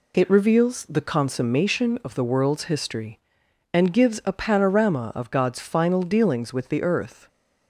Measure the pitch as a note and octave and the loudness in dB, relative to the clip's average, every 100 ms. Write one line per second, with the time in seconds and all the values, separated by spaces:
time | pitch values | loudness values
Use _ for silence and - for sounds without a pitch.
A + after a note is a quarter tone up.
0 | _ - F#3 G3+ G#3 A3+ A#3+ B3 - D#3 | _ 0 4 4 6 4 2 -2 -4 -4
1 | - D#3 C3+ - A#2+ B2+ G3 - A#3+ A#3 | -2 -2 -2 -2 0 0 0 0 -2 -4
2 | C#3 - A#2+ C3 C3+ D3 - D3+ - A#2 | -6 -6 -2 0 0 -2 -4 -6 -4 -8
3 | A2 G#2+ _ _ _ _ _ E3+ F3+ G#3+ | -10 -16 _ _ _ _ _ 2 2 4
4 | B3+ A3 - - - G3+ G3 G3+ A3 C#3 | 2 2 -6 -6 -2 2 4 2 2 0
5 | A2 - A#2+ C#3 B2+ A#2+ - E3 E3+ F#3 | -4 -8 -4 -2 -2 -4 -4 0 0 0
6 | F3+ G#3+ A3 A#2+ A#2 B2+ - D3+ F3 D#3+ | 0 2 2 0 -4 -6 -4 -4 -2 -2
7 | G#2+ - _ _ _ _ | -4 -14 _ _ _ _